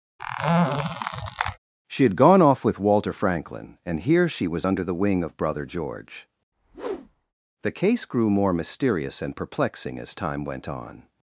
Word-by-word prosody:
She - - +1
had - - +4
gone 190 0 +9
off 135 -4 +6
with - - +1
Walter 105 +1 +3
Franklin, - - -4
and 85 -3 -4
here 170 +5 +4
she 145 - -3
was 85 +2 -4
under 95 0 0
the 95 - -3
wing 95 0 +1
of 75 -6 -8
brother 75 -2 -3
George. 65 - -10 1.3
The - - -2
case 220 +7 +1
grew 115 -4 0
more 100 -2 +3
mysterious 85 -2 -2
and 70 -1 -6
perplexing 65 - -4
as - - -11
time 70 +1 -5
went 70 -2 -9
on. - - -11
95 Hz, 150 wpm, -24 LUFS, 75-120 Hz, 1.3 s, gone